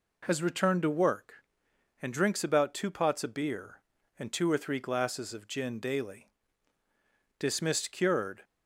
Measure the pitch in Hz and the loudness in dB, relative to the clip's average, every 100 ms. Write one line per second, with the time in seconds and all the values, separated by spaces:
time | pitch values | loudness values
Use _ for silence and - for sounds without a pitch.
0 | _ _ - 160 170 - 190 185 165 151 | _ _ -2 0 0 2 4 4 2 4
1 | 180 104 - - _ _ _ _ _ _ | 4 4 -8 -20 _ _ _ _ _ _
2 | 131 127 202 - 160 147 143 - 202 - | -8 0 0 0 2 4 4 -2 -6 0
3 | 165 143 139 120 135 104 101 - _ _ | 0 0 -6 -4 -4 -4 -10 -20 _ _
4 | _ _ 120 - 170 147 - 135 127 127 | _ _ -8 0 2 2 0 -4 -2 0
5 | 123 - 113 113 101 139 127 113 127 139 | 0 -4 -10 -12 -8 -6 -4 -4 -4 -4
6 | 107 101 _ _ _ _ _ _ _ _ | -4 -12 _ _ _ _ _ _ _ _
7 | _ _ _ _ 139 - 160 151 - - | _ _ _ _ -2 0 0 -2 -4 0
8 | 180 151 98 98 - _ | 2 2 -2 -10 -20 _